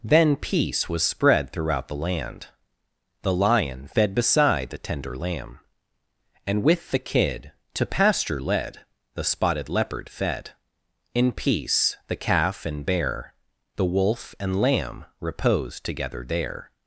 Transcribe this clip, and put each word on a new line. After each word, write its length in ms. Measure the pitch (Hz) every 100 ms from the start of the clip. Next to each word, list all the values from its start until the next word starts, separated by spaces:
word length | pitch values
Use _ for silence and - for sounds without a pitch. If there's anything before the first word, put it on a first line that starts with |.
Then 320 | 110 156 156
peace 540 | 143 - 180 82 - -
was 140 | 85
spread 480 | - - 139 95 67
throughout 360 | 82 80 69 -
the 80 |
land; 520 | 73 85 87 57 50 - _ _ _ _ _ _ _
The 120 | 98
lion 540 | 90 101 117 73 64 71
fed 280 | - 107
beside 560 | 101 - 151 147 78 65
the 80 | 71
tender 400 | - 73 65 65
lamb; 420 | 87 80 57 62 _ _ _ _ _ _ _ _ -
And 160 | 104
with 280 | 117 175 -
the 80 | -
kid, 520 | - - 82 60 - _ _
To 120 | - 120
pasture 560 | - 202 - - 71
led, 460 | 90 101 57 - _ _ _ -
The 80 |
spotted 440 | 78 - 92 76 69
leopard 400 | 85 110 58 -
fed; 440 | - 92 60 - - _ _ _ _ _
In 180 | 123 127
peace, 640 | 120 143 92 64 - - - -
the 100 | 90
calf 480 | - 87 85 -
and 220 | 82 76 73
bear, 480 | 90 69 57 - _ _ _ _ -
The 100 | 92
wolf 500 | 92 95 117 - -
and 240 | 95 95
lamb 440 | 123 117 62 55 - _
reposed 640 | 82 - 127 92 64 -
together 400 | - 73 67 64
there. 460 | 62 85 69 50 - _